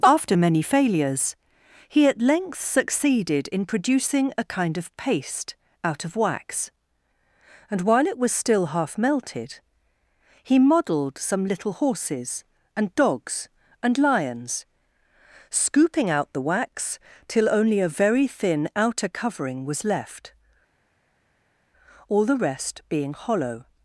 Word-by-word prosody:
After 275 -8 +6
many 170 -3 +4
failures 160 - +2 0.5
he 300 -1 +5
at 255 -4 +2
length 300 +5 +1
succeeded 230 - +1
in 195 +1 -3
producing 265 - +1
a 230 - 0
kind 180 -3 -3
of 175 0 -8
paste 270 - -4 0.3
out 160 -2 -3
of 165 - -10
wax, 225 - -2 1.0
and 200 -3 -2
while 235 - +4
it 400 - -4
was 245 -2 +1
still 200 -7 +2
half 165 +3 -4
melted 260 +3 -2 0.8
he 265 0 +3
modelled 260 - +3
some 190 -1 -1
little 200 +1 -3
horses 155 - -3 0.3
and 210 -4 -2
dogs 290 - 0 0.3
and 245 +1 +1
lions, 135 - 0 0.8
scooping 305 - +3
out 145 -1 -1
the 135 -1 -5
wax 170 +4 -2 0.3
till 225 -1 +2
only 215 -1 +3
a 180 - +2
very 215 - +3
thin 165 -10 -2
outer 220 -1 +1
covering 140 - -6
was 150 +4 -4
left, 210 -2 -5 1.8
all 210 0 +3
the 280 +2 +2
rest 135 - -3
being 145 -3 -3
hollow. 130 - -4
205 Hz, 125 wpm, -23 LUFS, 160-260 Hz, 1.8 s, After